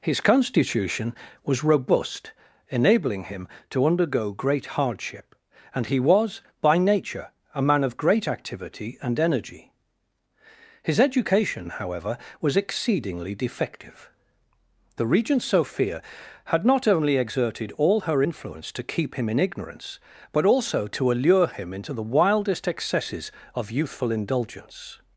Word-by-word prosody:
His - - 0
constitution 125 - +2 0.3
was 135 0 -1
robust, 150 -4 +2 0.4
enabling 120 - +3
him 95 -2 -10 0.2
to 130 0 +1
undergo 155 -10 +1
great 135 +7 -1
hardship, - - -4 0.4
and 125 -3 -1
he 135 +3 0
was, 190 - +3 0.2
by 155 +2 +5
nature, 200 +2 0 0.2
a 135 - -3
man 145 +1 +4
of 125 -3 -2
great 200 +7 +2
activity 110 +4 -7
and 120 +1 -2
energy. 160 -8 -2 1.1
His 160 +7 0
education, 220 - +2
however, 90 +6 -5 0.2
was 145 -3 0
exceedingly 110 - -1
defective. 120 +4 -7 0.9
The 115 - -1
regent 235 - +2
Sophia - - 0 0.4
had - - 0
not 260 -1 +4
only 150 -8 +4
exerted 115 -3 -2
all 190 +8 +3
her 155 -6 +1
influence 105 - -4
to 125 - -6
keep 160 +3 -3
him 120 -4 -2
in 115 +4 +1
ignorance, 180 -2 -4 0.3
but 150 +5 +2
also 235 - +3
to 125 +3 0
allure 175 +8 +5
him 95 -2 -9
into 100 +9 -7
the 110 -2 -6
wildest 200 - +2
excesses - - -3 0.2
of 110 -3 -5
youthful 130 -3 -2
indulgence. 110 +2 -5
140 Hz, 130 wpm, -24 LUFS, 115-185 Hz, 1.1 s, by